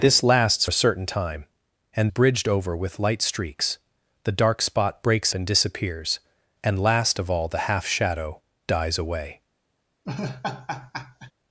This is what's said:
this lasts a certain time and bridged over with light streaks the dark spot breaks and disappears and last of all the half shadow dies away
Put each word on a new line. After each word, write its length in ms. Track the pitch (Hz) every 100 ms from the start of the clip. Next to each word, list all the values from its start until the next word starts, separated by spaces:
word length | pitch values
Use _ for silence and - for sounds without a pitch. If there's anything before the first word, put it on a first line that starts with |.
this 220 | 139 -
lasts 420 | 123 123 113 -
a 140 | - -
certain 280 | 120 92 92
time 380 | 104 85 76 73 _ _ _ _ -
and 160 | 107
bridged 420 | 101 127 123 113
over 280 | 101 92 85
with 240 | 92 -
light 200 | 104 113
streaks 580 | - - 82 - - - _ _ _ _
the 80 | -
dark 300 | 98 113 113
spot 400 | - - 101 -
breaks 320 | 120 110 -
and 120 | 95 90
disappears 760 | 101 98 - 98 82 - - _ _ _ _
and 180 | 110 98
last 360 | 104 117 113 -
of 120 | 90
all 180 | 87 82
the 220 | 82 -
half 160 | 98 -
shadow 560 | - 98 82 78 - _ _ -
dies 320 | 87 82 82
away 420 | 82 82 71 - _ _ _ _ _ _ - 139 170 - 147 131 - - - - - _ 127 _ _